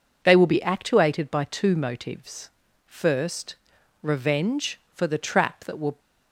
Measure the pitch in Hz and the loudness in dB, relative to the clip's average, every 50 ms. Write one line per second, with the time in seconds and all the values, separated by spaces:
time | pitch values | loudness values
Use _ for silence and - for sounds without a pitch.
0 | _ _ _ _ _ 180 180 180 180 156 165 - - 175 185 - - - 254 214 | _ _ _ _ _ 6 8 8 6 4 4 0 0 -2 -4 -4 -4 2 4 4
1 | 165 151 147 - 156 - - 147 139 - - - - 196 180 165 143 123 123 - | 4 4 2 -2 -6 -4 -4 -4 -4 -4 -6 -2 0 0 2 0 -2 -4 -6 -8
2 | - 127 - - - - - - - - _ _ _ _ _ _ _ _ - - | -10 -12 -12 -12 -14 -18 -18 -18 -18 -20 _ _ _ _ _ _ _ _ -14 -2
3 | - 165 139 127 151 175 - - - - - _ _ _ _ _ _ _ _ _ | 0 0 0 0 -2 -4 -6 -10 -12 -14 -18 _ _ _ _ _ _ _ _ _
4 | - 151 151 135 120 147 147 143 165 220 269 294 - - - _ _ _ _ - | -4 -4 -4 0 0 -2 0 0 0 -2 -2 -4 -6 -6 -10 _ _ _ _ -6
5 | 180 156 151 151 - - - 196 165 - - _ - - - 151 151 147 143 _ | -4 -2 -2 -4 -6 0 0 0 0 0 -4 _ -12 -12 -10 -6 -6 -6 -6 _
6 | _ _ _ _ _ _ | _ _ _ _ _ _